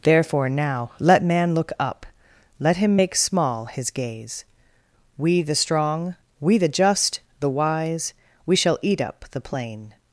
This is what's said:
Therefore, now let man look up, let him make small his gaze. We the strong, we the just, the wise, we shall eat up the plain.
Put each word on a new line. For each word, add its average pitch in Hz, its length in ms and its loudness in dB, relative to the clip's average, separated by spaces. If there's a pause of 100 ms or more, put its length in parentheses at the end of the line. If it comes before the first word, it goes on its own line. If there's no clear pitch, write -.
Therefore, 156 460 2
now 135 500 -4
let 170 240 6
man 175 300 2
look 160 260 -2
up, - 260 -4 (540)
let 165 180 2
him 202 200 2
make 190 200 2
small 127 500 0
his 120 260 -8
gaze. 113 540 -10 (720)
We 170 240 2
the 151 140 -2
strong, 160 600 -2 (240)
we 190 180 4
the 180 120 2
just, 190 520 0 (200)
the 143 80 0
wise, 160 640 -2 (340)
we 180 80 4
shall 175 260 2
eat 202 200 0
up - 300 -6
the 131 100 -6
plain. 110 520 -10 (200)